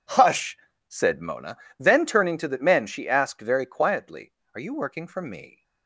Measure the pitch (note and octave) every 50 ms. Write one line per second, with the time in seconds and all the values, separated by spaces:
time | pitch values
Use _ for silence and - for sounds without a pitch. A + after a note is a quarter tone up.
0 | _ - - B3 C4+ E3+ B2+ - - - - _ _ _ _ _ _ _ - -
1 | - F2+ D#2+ C2+ E2+ E2 C#2+ B1 C2 E2 - _ - - _ _ C3 F3 A3+ D4+
2 | F4 - - G#3+ F#3+ F3 E3 D#3 - D3 C3 B2 C3+ F3 F#3 D3 A2 G2 - -
3 | A#2+ - B2+ C#3 C3+ - - - A2 A2 B2+ C3 B2+ - - - D3+ F#3+ G3+ C3+
4 | - - D#2+ C#2 G#1+ _ _ _ _ _ _ G#2 C3+ G#3 C#4+ D#4+ F#3 C3 _ D#3+
5 | E3 F3 - F#3 F3+ C3+ F#2+ C#2+ - B1 _ _ _ _ _ _ _